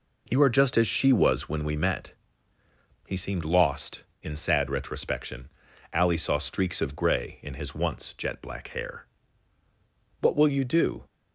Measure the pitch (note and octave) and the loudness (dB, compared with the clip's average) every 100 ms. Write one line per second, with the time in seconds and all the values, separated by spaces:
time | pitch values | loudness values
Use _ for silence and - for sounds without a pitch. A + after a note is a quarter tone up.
0 | _ _ - B2+ C#3 B2+ C#3 - A#2 - | _ _ -2 2 4 6 4 4 2 4
1 | C3+ A2+ D2 C2 - D2+ D2+ D2+ F#2 B1+ | 4 4 4 2 -2 -2 -2 0 -2 -2
2 | - _ _ _ _ _ _ _ _ _ | -10 _ _ _ _ _ _ _ _ _
3 | _ F#2+ - F#2+ E2 F2+ D#2 C#2 - - | _ -4 -2 -2 2 4 4 2 -4 -6
4 | _ _ D#2+ D2 - D#2 C#2+ C#2 - C#2+ | _ _ -4 0 2 0 0 -4 -4 -8
5 | - B1+ - B1 C2+ _ _ - - E2 | -6 -8 -8 -12 -14 _ _ -20 -8 0
6 | F2+ E2+ - D2+ - - F#2 - D2 C#2+ | 2 2 0 0 -2 -2 0 0 -2 0
7 | E2+ C2+ A#1+ - - C2+ D2+ D#2 E2+ A#1+ | 0 0 -4 -12 -12 -6 -6 -2 -4 -4
8 | - - C#2 - - A1+ - - A1+ - | -8 -6 -8 -8 -12 -12 -8 -8 -8 -12
9 | - _ _ _ _ _ _ _ _ _ | -20 _ _ _ _ _ _ _ _ _
10 | _ _ D3+ - D3+ C#3 B2+ E3 A2 - | _ _ 0 4 2 2 0 0 0 -4
11 | - _ _ | -16 _ _